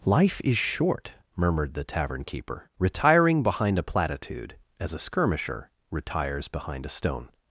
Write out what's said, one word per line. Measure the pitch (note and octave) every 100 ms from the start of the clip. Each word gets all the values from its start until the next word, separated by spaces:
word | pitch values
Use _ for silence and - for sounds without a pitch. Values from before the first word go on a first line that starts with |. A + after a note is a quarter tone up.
"Life | - G#2+ G3 -
is | - A#2
short," | - - F3 - - - _
murmured | - F2 D#2+ D2
the | C#2
tavern | C#2+ E2+ C#2 C2
keeper, | C#2 C#2 - - - _
retiring | F#2+ - D3 E3+ E3 D#3+
behind | G#2+ - G#2 F#2
a |
platitude | - G2 D#2+ C#2+ - A#1+ A1+ - _ _
as | D#2+
a | D#2+
skirmisher | - - C#3+ D2+ - A#1 - _ _
retires | D#2 - E2 C#2+ C#2 -
behind | D2+ - C2+ C2
a |
stone. | - - B1+ A#1+ _ _